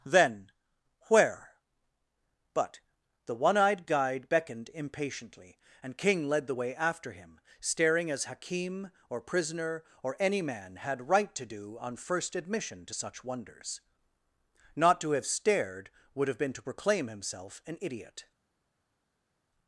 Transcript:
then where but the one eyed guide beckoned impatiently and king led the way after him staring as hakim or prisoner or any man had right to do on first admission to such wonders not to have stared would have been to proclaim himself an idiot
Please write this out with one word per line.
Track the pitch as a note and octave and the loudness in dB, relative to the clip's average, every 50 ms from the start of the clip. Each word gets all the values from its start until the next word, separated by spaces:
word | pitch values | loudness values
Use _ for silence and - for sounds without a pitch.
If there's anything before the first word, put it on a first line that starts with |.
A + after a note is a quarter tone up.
| _ | _
then | C3+ E3 F#3 E3 C3 A2 G2+ G2 - _ _ _ _ _ _ _ _ _ _ _ - | 6 8 8 8 8 4 -6 -14 -20 _ _ _ _ _ _ _ _ _ _ _ 6
where | A3 A3 F3 A#2+ F#2 - - - _ _ _ _ _ _ _ _ _ _ _ _ _ _ _ _ _ _ _ _ _ | 8 8 8 6 2 -8 -16 -20 _ _ _ _ _ _ _ _ _ _ _ _ _ _ _ _ _ _ _ _ _
but | D#3 A2+ - - - _ _ _ _ _ _ _ _ _ | 0 0 0 -4 -20 _ _ _ _ _ _ _ _ _
the | - A#2+ | -8 -4
one | A2+ C3+ F3 G3+ | 2 4 4 6
eyed | G#3 G3 G3+ G#3 F#3 E3+ | 6 6 4 4 0 0
guide | - D#3 C#3+ C3+ C3 C3 C3+ B2 _ | 0 2 2 2 0 -2 -4 -2 _
beckoned | E3 E3 D#3+ - A#2+ A2+ A2+ - | 2 2 2 0 -10 -10 -10 -10
impatiently | - D#3+ D3 C#3 - D3+ D3 C3+ - - A#2+ G#2+ - - F#2 F2+ - _ _ - - - - | -10 -8 -8 -8 -6 -6 -6 -6 -6 -10 -14 -16 -20 -20 -20 -20 -20 _ _ -20 -20 -14 -14
and | C3 B2+ | -12 -10
king | - - G3 G3+ E3+ D3 C#3 | 0 2 2 2 2 2 0
led | D3 D3+ C#3 | 0 0 0
the | B2 C3+ | -2 -2
way | B2 B2 B2 C3 | -2 -2 -4 -2
after | D3+ D#3+ E3 E3 - - C3 F#2+ | 0 0 0 0 -2 -10 -12 -12
him | F2+ F2 E2 D#2+ _ _ _ - _ | -14 -18 -20 -20 _ _ _ -20 _
staring | - - - - E3 D#3+ D#3+ E3+ E3+ D#3+ | -4 -4 2 4 4 4 4 2 2 0
as | C#3+ B2+ - | -2 -4 -4
hakim | - C3 - - - F3+ F3+ F3+ F#3 F#3 F#3+ G3 F#3 _ _ _ _ | -8 -8 -12 -8 -6 -4 -4 -4 -4 -6 -8 -10 -12 _ _ _ _
or | B2+ A#2 | -8 -8
prisoner | - - - F3+ D#3+ D3+ E3 E3+ D#3+ D#3+ D#3+ D#3+ - _ _ _ - | -6 0 0 0 0 0 -4 -4 -4 -4 -6 -6 -10 _ _ _ -6
or | C3 - - | -6 -2 2
any | G3 F#3+ G3+ G3+ F3 | 2 2 2 2 -2
man | C#3+ B2 G#2 F#2+ F#2 F#2 | -2 -4 -6 -10 -14 -14
had | F#2 - C#3 C3+ B2 B2 C3+ | -8 -4 -4 -4 -4 2 4
right | F#3 G#3 G#3+ - _ | 4 4 4 2 _
to | - B2+ | -10 -10
do | G2+ A2+ G#2 G2+ G#2 A2 A2+ | -8 -10 -10 -10 -12 -10 -8
on | B2 B2 B2 | -8 -8 -8
first | - - - G#3 - - - - | -8 -4 -2 -2 -2 -2 -4 -6
admission | F3+ D#3 F3 G#3+ A3 - - G#2 F2+ E2+ | -8 -6 -4 -4 -4 -4 -8 -12 -14 -14
to | - A2 | -12 -10
such | - - G#2 - - - | -8 -8 -8 -10 -10 -8
wonders | B2 B2+ B2 G#2 F2+ E2+ - - - - - _ _ _ _ _ _ _ _ _ _ _ _ _ _ _ _ _ - - | -8 -8 -8 -8 -12 -16 -16 -12 -12 -12 -12 _ _ _ _ _ _ _ _ _ _ _ _ _ _ _ _ _ -14 -2
not | C#3+ D#3+ F3 F3+ - | 4 6 6 6 6
to | - D#3 | 2 0
have | D3 C3 - | 0 0 0
stared | - - - _ G#3+ G#3 F3 A2 F#2+ F#2 F#2+ G2 - _ _ _ _ _ | -2 -6 2 _ 4 4 4 0 -2 -6 -12 -14 -16 _ _ _ _ _
would | C3+ C#3 | 0 0
have | C3+ B2 | 0 0
been | G#2+ D3 C3+ A#2+ | -2 -2 -4 -4
to | - - | -8 -10
proclaim | C3+ B2 - - G3 G#3 F#3+ C#3 | -10 -12 -2 0 0 2 2 0
himself | A2 A2 G2+ F#2+ - - F#2+ F#2 G2+ - - _ | -6 -8 -8 -10 -10 -8 -10 -12 -14 -16 -16 _
an | - E3 E3 | -12 -10 -8
idiot | G#3 E3 C3 A2 F2 - _ - - _ _ _ _ _ _ _ _ _ _ _ _ _ _ _ _ _ _ _ _ _ _ _ _ _ _ _ _ | -8 -8 -8 -8 -12 -14 _ -20 -20 _ _ _ _ _ _ _ _ _ _ _ _ _ _ _ _ _ _ _ _ _ _ _ _ _ _ _ _